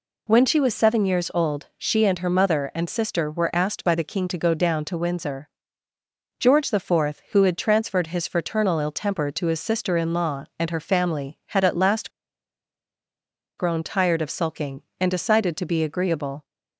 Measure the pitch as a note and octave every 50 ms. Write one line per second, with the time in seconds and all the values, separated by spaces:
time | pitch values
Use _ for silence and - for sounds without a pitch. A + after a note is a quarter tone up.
0 | _ _ _ _ _ - G#3+ A#3 C4 - - D4+ C#4 B3 - - A#3 A3 A3 A3
1 | G3+ F#3+ F#3 F3+ F3 - - F3 E3+ D#3 D3 C#3+ - _ _ _ - - - G#3+
2 | A3 G3+ F#3 F3 F3 F3+ F3+ F#3 G3 F3+ E3 D3 C#3 - _ E3 E3+ - - -
3 | A3 - - F3 D#3 D3+ D3+ E3+ E3+ E3 - F3 F3+ G#3 - - - F3 E3+ E3
4 | D#3+ - - G3+ F#3 F3+ - D#3+ - E3+ E3 D#3 F3 E3+ E3 D#3 D3+ - F3 E3
5 | E3+ E3+ F3+ E3+ - D3+ C3+ C3+ C#3 _ _ _ _ _ _ _ _ _ _ _
6 | _ _ _ _ _ _ _ _ - A#3+ C#4 D4+ C#4+ - - G3 - - F3+ E3
7 | D3+ D3 D3+ _ _ _ - G3+ G3 F#3+ E3+ - - G#3+ G#3+ A3 A3 - - F#3
8 | E3+ D#3+ E3+ F3 - - - F3 E3 - - G#3+ G#3+ G3 E3+ D#3 D3 D3+ - -
9 | - G#3 G3 - D3+ C#3+ - - F3 E3 E3 D#3 - - A3+ A3+ - - F3 E3+
10 | E3 E3 E3+ F3 F3 D#3+ C#3+ C#3 - _ _ - E3+ D#3+ E3+ D#3+ - - G3 F3+
11 | F3+ F3+ D#3+ D3 C#3 C3+ - _ _ _ - G3+ F#3+ F3+ - E3+ F#3 F#3+ G#3+ A3
12 | - - _ _ _ _ _ _ _ _ _ _ _ _ _ _ _ _ _ _
13 | _ _ _ _ _ _ _ _ _ _ _ - F3+ F3 E3 E3 D#3+ - - G3
14 | F#3 F3+ E3+ D#3 D#3+ C#3 - - F3 D#3+ _ - D#3 C#3 C3+ C#3 _ _ _ _
15 | F#3 F3+ E3+ - - - G#3+ A3+ G3+ F3+ D#3 - F#3+ D#3 E3+ D#3+ D#3+ D3+ - F3+
16 | F#3 F#3 E3 D3 D3+ C#3 C#3 D3 _ _ _ _ _ _ _